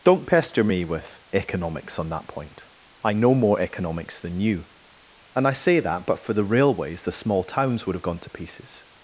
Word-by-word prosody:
Don't 185 +1 +6
pester 165 -9 +4
me 95 -4 +1
with 80 -2 -8
"economics" 85 -6 -2
on 80 -2 -4
that 80 -2 -7
point; - - -14 0.4
I 110 - +2
know 120 +5 +5
more 105 -5 +3
economics 85 -4 -4
than 85 +2 -7
you, 105 -5 -1 0.7
and 130 +1 +2
I 135 - +4
say 160 +5 +6
that 90 - -4
but - - 0
for 110 - -5
the 105 -1 +1
railways 115 - +2
the - - -4
small 100 -5 +2
towns 130 0 -1
would 95 -1 -2
have 90 - -10
gone 85 -1 -5
to - - -11
pieces. - - -6
105 Hz, 200 wpm, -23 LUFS, 85-130 Hz, 0.7 s, Don't